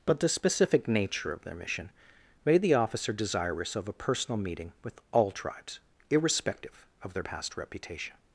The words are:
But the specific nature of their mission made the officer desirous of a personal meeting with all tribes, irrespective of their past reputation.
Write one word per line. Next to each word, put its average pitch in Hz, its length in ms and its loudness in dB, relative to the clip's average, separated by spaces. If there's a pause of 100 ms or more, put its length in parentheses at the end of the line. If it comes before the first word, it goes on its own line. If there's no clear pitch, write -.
But 156 140 2
the 160 100 4
specific - 580 2
nature 101 440 0
of 82 100 -10
their 85 140 -12
mission - 360 -8 (540)
made 165 160 6
the 190 120 4
officer 117 400 2
desirous 87 640 -2
of 101 120 -4
a 104 60 -6
personal - 440 -2
meeting 85 460 -6
with - 180 -12 (100)
all 107 200 6
tribes, - 500 -10 (280)
irrespective - 800 0 (160)
of 92 100 -10
their 90 100 -4
past - 360 -8
reputation. - 600 -10 (200)